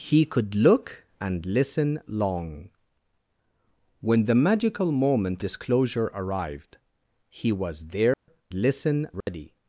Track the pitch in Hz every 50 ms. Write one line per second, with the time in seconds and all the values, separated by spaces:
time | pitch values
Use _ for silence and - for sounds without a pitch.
0 | - - 147 156 156 151 - 127 107 98 104 104 113 160 214 269 - - - -
1 | _ _ _ _ 104 95 92 87 80 92 98 123 139 - - 160 147 147 147 156
2 | - - 107 107 104 98 92 87 82 80 76 73 85 101 _ _ _ _ _ _
3 | _ _ _ _ _ _ _ _ _ _ _ _ _ _ _ _ _ _ _ _
4 | - 107 113 113 107 113 117 120 139 180 220 214 233 220 220 - 190 170 147 131
5 | 131 139 139 113 95 92 92 90 101 95 - - - - 123 127 135 120 - 120
6 | 113 - - 98 95 95 95 95 87 78 73 73 - _ - _ _ _ _ _
7 | _ _ _ _ _ _ - - - 117 107 95 95 85 80 76 80 80 87 98
8 | 110 120 135 _ _ _ _ _ _ _ - 92 107 135 135 - - 156 147 147
9 | 151 - - 92 - - 87 80 - - _ _ _